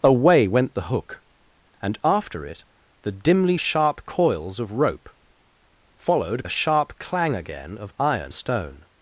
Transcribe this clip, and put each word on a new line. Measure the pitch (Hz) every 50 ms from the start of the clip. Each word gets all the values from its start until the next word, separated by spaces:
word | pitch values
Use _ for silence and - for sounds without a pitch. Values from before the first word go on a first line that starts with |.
| -
Away | 135 135 120 127 175 180 147 113
went | 95 98 127 131 - _
the | - 85
hook, | - 131 101 - - - - _ _ _ _ _ _ _ _ _ _ _ _
and | - 101 104 - -
after | 156 190 208 - - - 82 71
it | 71 82 - - _ _ _ _ _ _ _ _
the | 107
dimly | 98 98 - 156 180 190 185 180 180
sharp | 170 - - - 156 156 151 135 - -
coils | - - - 175 151 101 78 78 92 98 123
of | 120 101
rope, | 107 120 156 117 73 - _ - _ _ _ _ _ _ _ _ _ _ _ _ _ _ _ _ _
followed | _ - - 175 147 90 85 110 127
a | - -
sharp | - - - 160 156 151 147 - - _
clang | - - - 180 170 160 127
again | 92 80 - 76 69 67 78 98 113
of | 107 104 _ -
iron | 139 151 135 95 73 67
stone. | - - - - 127 107 85 71 69 67 - _ _ _